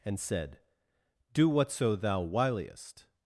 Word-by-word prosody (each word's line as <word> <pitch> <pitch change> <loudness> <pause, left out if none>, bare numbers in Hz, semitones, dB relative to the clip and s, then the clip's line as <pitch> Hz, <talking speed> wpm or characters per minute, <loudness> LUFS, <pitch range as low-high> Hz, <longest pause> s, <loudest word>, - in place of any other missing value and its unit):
And 100 -1 -5
said, 80 -12 -5 0.7
"Do 155 +2 +6
whatso 140 -6 +2
thou 95 -3 -1
wiliest." 115 +3 -3
105 Hz, 110 wpm, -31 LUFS, 95-135 Hz, 0.7 s, Do